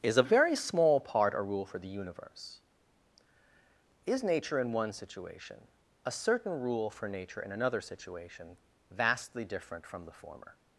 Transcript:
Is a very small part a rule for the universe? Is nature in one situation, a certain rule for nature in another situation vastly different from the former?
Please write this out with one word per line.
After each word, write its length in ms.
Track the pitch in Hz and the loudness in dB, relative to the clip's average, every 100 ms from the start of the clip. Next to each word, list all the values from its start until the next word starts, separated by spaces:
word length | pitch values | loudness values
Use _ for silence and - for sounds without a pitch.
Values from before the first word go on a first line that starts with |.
Is 140 | 113 123 | 6 4
a 60 | |
very 320 | 127 233 330 | 8 6 6
small 440 | 294 - 175 165 143 | 2 0 6 6 6
part 360 | - 113 101 | 4 4 4
a 60 | - | 2
rule 200 | 101 98 | -2 -2
for 140 | 98 95 | -4 -8
the 100 | 95 | -8
universe? 720 | 98 92 - - - - - _ _ _ _ _ _ _ _ _ _ _ _ _ _ - | -8 -8 -10 -16 -16 -18 -18 _ _ _ _ _ _ _ _ _ _ _ _ _ _ -2
Is 160 | 254 | 0
nature 360 | 220 160 - 143 | 2 2 2 0
in 140 | 123 | 0
one 180 | 113 110 | 0 -2
situation, 760 | 104 101 - 90 87 - - - _ _ _ | -4 -12 -12 -12 -12 -14 -16 -18 _ _ _
a 60 | - | -8
certain 420 | - - 240 208 | -2 0 0 0
rule 360 | 160 123 117 107 | -4 0 0 -2
for 180 | - 107 | -4 -6
nature 340 | 98 92 - | -6 -8 -10
in 120 | 98 | -8
another 300 | 101 127 117 | -2 0 0
situation 760 | - 95 - 87 87 - 85 87 _ _ _ | -4 -14 -12 -12 -12 -16 -18 -18 _ _ _
vastly 540 | 98 117 123 - 123 | 0 0 0 -4 -10
different 420 | 104 95 - - - | -6 -8 -8 -14 -12
from 200 | 92 87 | -12 -12
the 80 | |
former? 420 | - - 73 - - _ | -16 -18 -16 -18 -20 _